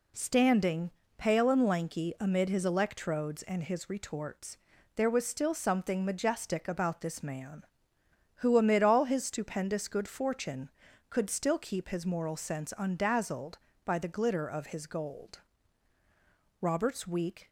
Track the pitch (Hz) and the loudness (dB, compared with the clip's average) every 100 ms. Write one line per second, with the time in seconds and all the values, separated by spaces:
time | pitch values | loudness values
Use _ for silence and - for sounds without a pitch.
0 | _ - - 247 254 233 180 160 175 _ | _ -10 2 4 6 6 4 0 -6 _
1 | _ - 220 220 240 262 233 175 165 - | _ -2 2 4 6 6 4 2 0 -4
2 | 165 - 190 185 190 196 180 180 208 - | -4 -2 0 2 2 2 2 2 0 -2
3 | - 156 151 151 - 185 151 175 - 202 | -4 -4 -4 -8 -8 -6 -4 -6 -6 -10
4 | - 151 151 - - - _ _ _ - | -8 -8 -8 -12 -18 -18 _ _ _ 0
5 | 226 240 240 - 294 320 - 185 - 190 | 2 2 0 -2 -2 0 0 0 0 -2
6 | 190 190 220 233 - 165 - 180 175 165 | -2 0 0 0 -4 -4 -4 -2 -2 -2
7 | 165 - 151 131 131 151 _ _ _ _ | -8 -8 -8 -8 -12 -16 _ _ _ _
8 | _ _ _ _ 247 240 220 214 208 233 | _ _ _ _ 4 6 8 8 8 6
9 | 262 262 - - 202 202 190 202 - 202 | 6 0 0 -6 -4 -4 -2 -2 -2 -4
10 | 202 - 262 262 - 131 135 _ - _ | -4 -4 -4 -2 -6 -6 -10 _ -20 _
11 | _ - 202 - 277 320 - 190 - 220 | _ -2 -2 -2 0 0 -2 -6 -4 -4
12 | 170 170 160 156 - 156 151 - 196 180 | -2 -2 -4 -6 -6 -6 -6 -6 -4 0
13 | 202 240 208 135 143 - _ _ - 170 | 0 0 -2 -6 -8 -14 _ _ -4 -2
14 | 175 202 233 185 151 151 147 160 151 165 | -2 -2 0 0 -4 -6 -8 -10 -8 -6
15 | 151 135 - - _ _ _ _ _ _ | -6 -10 -16 -20 _ _ _ _ _ _
16 | _ _ _ _ _ _ 175 165 233 - | _ _ _ _ _ _ -2 0 -2 -2
17 | 185 175 170 - - | -6 -2 -4 -6 -20